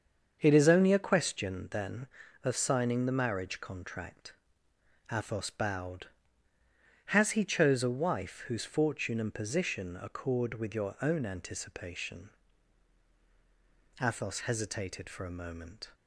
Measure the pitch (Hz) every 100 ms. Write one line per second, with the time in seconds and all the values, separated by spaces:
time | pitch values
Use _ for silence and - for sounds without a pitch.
0 | _ _ _ _ 156 147 147 175 190 196
1 | - 185 - - 98 92 92 107 98 104
2 | 135 - - - 131 - - 131 120 120
3 | 123 131 123 98 92 - - 92 85 -
4 | 85 - - _ _ _ _ _ _ _
5 | - 113 - 104 - - 107 95 90 90
6 | - _ _ _ _ _ _ _ _ _
7 | - 202 214 220 196 - 147 131 123 127
8 | 175 117 98 - - 113 - - 156 143
9 | - 113 110 - 107 156 180 - 90 90
10 | - - 135 123 120 110 113 107 98 -
11 | 135 165 107 92 - 101 - - 90 85
12 | - 95 101 _ _ _ _ _ _ _
13 | _ _ _ _ _ _ _ _ _ -
14 | 127 - 113 - - 113 107 - 95 -
15 | 92 - 92 87 87 82 82 104 - _